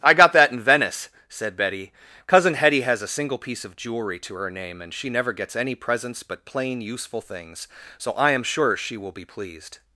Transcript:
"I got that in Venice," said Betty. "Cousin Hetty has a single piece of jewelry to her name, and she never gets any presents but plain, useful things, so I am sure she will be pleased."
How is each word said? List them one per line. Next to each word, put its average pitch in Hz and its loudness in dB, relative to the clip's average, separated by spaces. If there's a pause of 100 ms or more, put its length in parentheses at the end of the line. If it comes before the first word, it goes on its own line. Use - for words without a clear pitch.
"I 151 8
got 170 8
that 151 8
in 123 -8
Venice," 117 2 (200)
said 107 -8
Betty. 95 -4 (320)
"Cousin 180 6
Hetty 147 4
has 120 0
a 104 -8
single 139 -4
piece - -10
of 101 -14
jewelry 113 -6
to - -12
her 95 -6
name, 90 -10
and 85 -14
she - -8
never 120 0
gets 95 -6
any 123 -4
presents 120 -4
but - -12
plain, 131 -6
useful 113 -8
things, 85 -14 (300)
so - -6
I 143 4
am 131 0
sure 120 0
she - -10
will 98 -10
be 87 -16
pleased." 85 -14 (160)